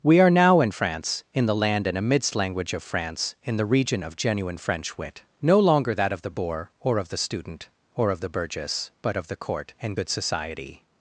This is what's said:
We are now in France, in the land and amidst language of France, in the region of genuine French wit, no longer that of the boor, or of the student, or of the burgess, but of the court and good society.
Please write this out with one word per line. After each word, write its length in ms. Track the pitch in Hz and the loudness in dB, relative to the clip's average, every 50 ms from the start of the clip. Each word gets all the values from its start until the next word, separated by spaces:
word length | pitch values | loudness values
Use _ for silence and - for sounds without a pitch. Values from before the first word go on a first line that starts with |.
| - | 6
We 160 | 147 160 175 | 6 8 8
are 120 | 185 180 | 8 8
now 300 | 175 180 180 180 185 170 | 8 8 8 8 8 6
in 100 | 131 107 | 4 2
France, 560 | - - 107 87 80 80 80 - - - _ _ _ | 2 0 -2 -2 -2 -4 -6 -6 -8 -8 _ _ _
in 120 | 131 123 | 0 2
the 80 | 107 104 | 2 2
land 320 | 107 107 107 104 104 98 | 2 2 2 2 0 0
and 120 | 95 87 | 0 -2
amidst 360 | 92 101 117 139 143 - - - | 0 0 2 0 0 0 -2 -2
language 380 | 110 98 95 92 92 90 - | -2 -2 -2 -2 -4 -4 -4
of 100 | - 85 | -8 -10
France, 540 | - - - 90 82 82 80 - - - - _ _ | -8 -6 -6 -4 -4 -6 -6 -6 -8 -8 -8 _ _
in 140 | 127 113 | -4 -2
the 80 | 107 107 | -2 0
region 360 | 104 123 135 127 - 123 98 | 2 2 2 2 0 -2 -4
of 140 | 82 80 82 | -4 -8 -8
genuine 400 | - - 120 107 101 95 90 87 | -4 -2 -2 0 0 -2 -6 -8
French 420 | 85 - - 92 82 - - - | -6 -4 -4 -4 -4 -6 -10 -10
wit, 260 | - 80 73 _ - _ _ _ _ | -10 -10 -12 _ -18 _ _ _ _
no 180 | - 151 185 208 | 2 4 4 6
longer 340 | 202 180 156 147 123 117 107 | 6 4 4 4 2 0 0
that 200 | 92 98 98 98 | 0 0 -2 -2
of 80 | 87 | -4
the 80 | - 101 | -8 -8
boor, 420 | 76 101 90 85 82 80 85 - _ _ | -6 -4 -4 -4 -4 -6 -8 -12 _ _
or 180 | - 131 120 | -4 -2 -2
of 120 | 104 92 - | -2 -2 -4
the 80 | - | -6
student, 500 | - - - - 90 80 92 82 78 - _ _ _ _ _ _ | -8 -6 -6 -6 -8 -8 -10 -14 -14 -16 _ _ _ _ _ _
or 140 | - 117 101 | -2 0 0
of 120 | 95 82 | 0 -2
the 80 | 90 87 | -6 -6
burgess, 640 | 80 92 85 80 - 85 73 73 - - - - _ _ | -4 -6 -6 -6 -8 -8 -8 -6 -8 -8 -8 -12 _ _
but 160 | - 117 98 | -6 -4 -4
of 100 | 98 82 | -4 -6
the 80 | - 92 | -8 -12
court 380 | _ - - 90 78 73 - _ _ | _ -6 -6 -6 -6 -8 -12 _ _
and 160 | - 110 98 | -8 -6 -6
good 160 | 98 90 - | -6 -4 -4
society. 720 | - 107 - - - 80 78 80 80 78 69 69 - _ _ _ _ _ | -6 -6 -4 -4 -4 -6 -6 -8 -10 -12 -12 -14 -16 _ _ _ _ _